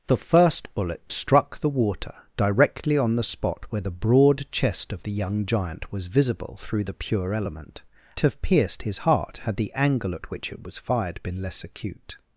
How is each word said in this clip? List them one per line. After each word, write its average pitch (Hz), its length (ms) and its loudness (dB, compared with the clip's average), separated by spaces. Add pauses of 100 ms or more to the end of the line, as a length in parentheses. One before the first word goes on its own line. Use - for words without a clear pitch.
The 127 100 4
first - 560 2
bullet 87 400 -4
struck - 480 2
the 151 100 0
water 113 440 -2 (220)
directly 123 600 2
on 117 180 2
the 117 80 0
spot - 460 -2
where 104 120 -4
the 92 80 -4
broad 131 600 4
chest - 420 0
of 95 100 -8
the 104 100 -6
young 101 340 -2
giant 92 460 -2
was 92 160 -6
visible 117 500 0
through 104 260 -4
the 92 100 -6
pure 95 400 -4
element, 85 480 -8 (380)
have - 220 2
pierced 135 420 2
his 104 160 -2
heart - 400 0
had 104 160 -2
the 107 180 -2
angle 131 400 0
at - 160 -10
which - 220 -6
it - 120 -14
was - 140 -10
fired 104 460 -2
been 92 180 -6
less 95 220 -2
acute. - 540 -10 (180)